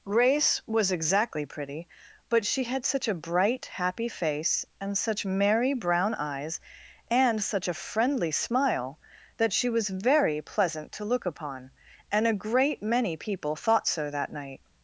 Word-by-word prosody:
Grace 245 +8 +4
was 220 -3 +2
exactly 180 -1 +1
pretty, 145 +3 -8 0.4
but 230 -2 +3
she 260 +6 +1
had 255 +1 -2
such 275 -2 0
a 215 - +2
bright, 180 +8 0
happy 185 +6 -2
face 155 -6 0
and 200 0 -2
such 210 -1 -1
merry 210 +8 +2
brown 180 -2 +1
eyes 150 +2 -4 0.5
and 235 -4 +4
such 200 -3 -1
a 175 - 0
friendly 220 - 0
smile 160 - 0 0.4
that 225 -2 +2
she 245 +4 +2
was 230 -4 0
very 195 - +2
pleasant 160 -2 -2
to 210 - -7
look 245 0 -1
upon, 140 -6 -7 0.4
and 215 +2 +2
a 230 - +4
great 240 +8 +1
many 220 -6 0
people 155 -6 -4
thought 225 +7 +2
so 150 -3 0
that 145 -1 -4
night. 140 -2 -9
200 Hz, 160 wpm, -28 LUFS, 160-230 Hz, 0.5 s, Grace